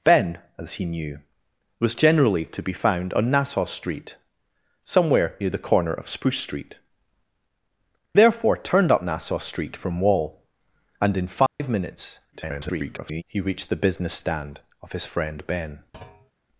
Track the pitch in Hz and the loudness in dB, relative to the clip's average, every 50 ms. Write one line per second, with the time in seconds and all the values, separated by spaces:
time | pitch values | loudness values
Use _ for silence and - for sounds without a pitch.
0 | _ 170 170 147 101 87 82 - _ _ _ - 82 - - - 95 85 85 82 | _ 6 6 6 4 0 -6 -10 _ _ _ -10 -6 -6 -4 -4 -4 -4 -4 -4
1 | 78 76 71 69 _ _ _ _ _ _ _ _ _ _ _ _ 113 120 - - | -6 -6 -8 -12 _ _ _ _ _ _ _ _ _ _ _ _ 0 0 4 4
2 | - 151 165 160 139 113 95 82 82 - - - 85 90 90 - - 113 92 87 | 4 6 6 6 4 4 2 0 -2 -4 -8 -6 -6 -6 -6 0 0 2 2 2
3 | 90 92 - - 110 123 139 143 139 - - 104 92 - - - - 92 78 71 | -4 -2 0 0 0 2 2 2 0 0 -2 -2 -2 -2 -4 -6 -4 -6 -8 -6
4 | - - - _ _ _ _ _ _ _ _ _ _ _ _ _ _ - - 185 | -10 -16 -20 _ _ _ _ _ _ _ _ _ _ _ _ _ _ 2 2 4
5 | 170 156 139 107 85 78 - - 101 95 82 90 - - 110 95 85 82 - - | 4 4 4 2 2 0 -2 -4 -4 -4 -4 -4 0 2 2 2 2 0 -4 -4
6 | - - - - - 131 123 - - - 76 71 - _ - _ _ _ _ _ | -2 -4 -4 0 0 0 0 0 -2 -2 -4 -8 -10 _ -20 _ _ _ _ _
7 | _ _ _ _ _ _ _ _ _ _ _ _ _ _ _ _ _ _ _ _ | _ _ _ _ _ _ _ _ _ _ _ _ _ _ _ _ _ _ _ _
8 | _ _ _ 190 220 226 - - - 214 185 - - - - 196 190 151 120 - | _ _ _ 6 6 6 6 2 0 0 0 0 0 0 2 2 4 4 4 2
9 | 90 90 80 80 - - 92 82 - - - - 80 - - - - 92 87 87 | 2 -2 -4 -4 -2 -4 -4 0 0 0 0 0 -6 -6 -8 -8 -6 -6 -2 2
10 | 95 104 98 87 78 73 - _ _ _ _ _ _ _ _ _ _ _ _ _ | 2 2 2 2 0 -4 -10 _ _ _ _ _ _ _ _ _ _ _ _ _
11 | - 101 95 98 90 85 - - 135 - _ - 143 131 113 98 90 - - - | 0 0 2 0 -4 -4 2 2 2 2 _ -6 -4 -2 -2 -2 -2 -4 -6 -6
12 | - - - - _ _ _ - - 80 69 73 - - 90 80 76 - - - | -6 -6 -8 -12 _ _ _ -12 -8 -8 -4 -4 -4 -4 -4 -4 -6 -8 -8 -12
13 | - - 78 80 - _ - 101 85 95 95 - - - 92 80 - 95 90 - | -10 -8 -8 -8 -10 _ -6 -4 -2 -2 -2 -2 -2 -2 -2 0 0 0 0 0
14 | 90 85 - - - 87 80 78 71 71 71 - _ _ _ _ - - - 90 | -2 0 0 0 0 -2 -4 -4 -6 -10 -14 -16 _ _ _ _ -16 -10 -6 -6
15 | - - - 87 78 78 78 76 80 - 90 87 80 76 73 71 _ _ - - | -6 -4 -2 -4 -4 -4 -6 -10 -6 -6 -6 -6 -6 -8 -12 -16 _ _ -20 -20
16 | - - - _ _ _ _ _ _ _ _ | -20 -20 -20 _ _ _ _ _ _ _ _